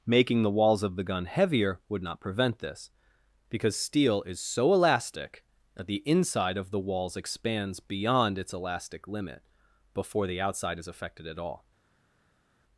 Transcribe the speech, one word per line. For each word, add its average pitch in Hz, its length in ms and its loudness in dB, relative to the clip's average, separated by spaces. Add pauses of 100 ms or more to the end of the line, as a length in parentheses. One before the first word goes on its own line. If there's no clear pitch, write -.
Making 120 360 6
the 107 100 4
walls 107 300 6
of 98 140 -2
the 95 80 -4
gun 90 220 -4
heavier 113 640 2
would 101 140 -4
not 87 180 -8
prevent 110 400 -2
this, - 300 -10 (600)
because 110 260 0
steel 120 480 2
is 90 160 -10
so 139 340 2
elastic 143 680 2 (320)
that 92 120 -10
the 101 180 -2
inside 123 520 2
of 95 140 -6
the 104 80 -2
walls 92 360 -4
expands 101 640 -4
beyond 104 580 0
its 92 160 -8
elastic 87 540 -8
limit 95 360 -8 (500)
before 98 320 -2
the 92 160 -4
outside 95 380 -2
is 82 80 -12
affected 82 400 -12
at 80 120 -10
all. 85 260 -10 (1120)